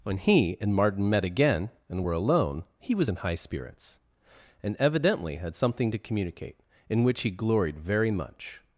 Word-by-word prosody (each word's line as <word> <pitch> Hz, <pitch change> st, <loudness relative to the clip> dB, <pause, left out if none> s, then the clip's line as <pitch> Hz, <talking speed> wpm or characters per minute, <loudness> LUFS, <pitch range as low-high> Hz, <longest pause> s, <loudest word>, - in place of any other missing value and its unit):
When 95 Hz, -2 st, -3 dB
he 120 Hz, -, +4 dB
and 105 Hz, -1 st, 0 dB
Martin 100 Hz, 0 st, +2 dB
met 105 Hz, -2 st, +3 dB
again, 100 Hz, +2 st, +2 dB, 0.2 s
and 90 Hz, 0 st, -4 dB
were 90 Hz, -1 st, -1 dB
alone, 80 Hz, -1 st, +1 dB
he 250 Hz, -, -2 dB
was 175 Hz, -, +1 dB
in 95 Hz, -, -1 dB
high 85 Hz, -3 st, -3 dB
spirits, -, -, -9 dB, 0.6 s
and 105 Hz, 0 st, -3 dB
evidently 140 Hz, -, +2 dB
had 85 Hz, 0 st, -8 dB
something 120 Hz, +2 st, 0 dB
to 115 Hz, -, -3 dB
communicate, 100 Hz, -6 st, -6 dB, 0.3 s
in 115 Hz, +2 st, +2 dB
which 125 Hz, -1 st, +2 dB
he 115 Hz, -, 0 dB
gloried 100 Hz, -6 st, 0 dB
very 105 Hz, +7 st, +1 dB
much. 95 Hz, -4 st, -7 dB
105 Hz, 180 wpm, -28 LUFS, 90-115 Hz, 0.6 s, he